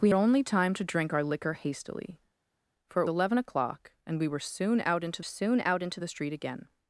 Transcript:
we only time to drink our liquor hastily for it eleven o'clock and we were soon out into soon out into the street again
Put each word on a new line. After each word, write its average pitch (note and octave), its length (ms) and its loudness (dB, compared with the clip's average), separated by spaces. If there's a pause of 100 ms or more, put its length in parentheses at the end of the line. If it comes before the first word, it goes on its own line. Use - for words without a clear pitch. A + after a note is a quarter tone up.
we G#3 120 8
only A#3 280 6
time F#3+ 320 2
to F#3+ 100 -4
drink D#3+ 300 0
our D3 80 2
liquor D3+ 320 -2
hastily - 640 -8 (680)
for F3+ 140 0
it - 60 2
eleven F#3+ 320 2
o'clock - 540 -4 (120)
and D#3+ 140 -2
we D#3 80 2
were C#3+ 100 -2
soon A3 440 -2
out E3+ 220 0
into E3+ 200 -8
soon A3 420 0
out F3+ 200 0
into F3 180 -6
the E3+ 80 -4
street D3 260 -6
again C3+ 360 -8 (220)